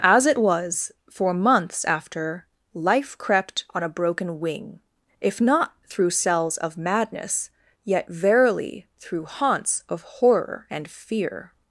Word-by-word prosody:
As 215 +9 +8
it 300 -5 +4
was, 175 -4 +1 0.2
for 190 -2 0
months 190 0 +2
after 160 +1 -3 0.3
"life 185 +11 +1
crept 190 -2 0
on 180 -2 -3
a 170 - -2
broken 170 0 -3
wing," 185 +5 -7 0.4
if 195 - -1
not 275 +8 +3
"through 185 -3 0
cells 170 -2 +1
of 165 0 -5
madness," 205 +6 -2 0.3
yet 190 -4 -1
verily 200 +3 +2
"through 170 -4 -7
haunts 270 - 0
of - - -6 0.2
horror 245 -2 +3
and 150 +1 -8
fear." 215 +3 -6
185 Hz, 135 wpm, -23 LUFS, 170-220 Hz, 0.4 s, As